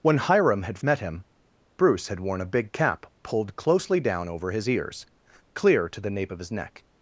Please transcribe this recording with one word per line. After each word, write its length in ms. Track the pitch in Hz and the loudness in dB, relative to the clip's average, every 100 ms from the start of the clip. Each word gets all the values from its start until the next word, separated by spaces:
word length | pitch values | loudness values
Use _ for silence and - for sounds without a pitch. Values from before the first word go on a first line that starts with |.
When 140 | 156 151 | 4 2
Hiram 460 | - 202 165 101 | 4 4 4 2
had 160 | 92 104 | -2 -4
met 160 | 135 147 | -2 0
him 260 | 92 82 - _ _ _ _ - | -2 -10 -14 _ _ _ _ 2
Bruce 300 | 180 98 - | 4 4 -2
had 120 | 92 | -6
worn 180 | 95 95 | -4 -4
a 40 | |
big 260 | 92 123 107 | 0 -2 -2
cap 340 | - 151 82 - _ | -2 -2 -2 -12 _
pulled 320 | - 113 101 - | -4 -2 -2 -4
closely 420 | - 180 - 180 | 2 2 2 0
down 300 | 123 87 87 | 0 -2 -6
over 220 | 85 92 | -6 -4
his 180 | 107 110 | -4 -2
ears, 360 | 113 71 - - _ _ _ _ | -2 -4 -12 -20 _ _ _ _
clear 360 | - 202 135 85 | 0 4 4 0
to 100 | - | -6
the 100 | 101 | -6
nape 240 | 98 95 | -4 -6
of 80 | 87 | -8
his 120 | 87 | -8
neck. 340 | 107 76 - _ _ | -8 -8 -14 _ _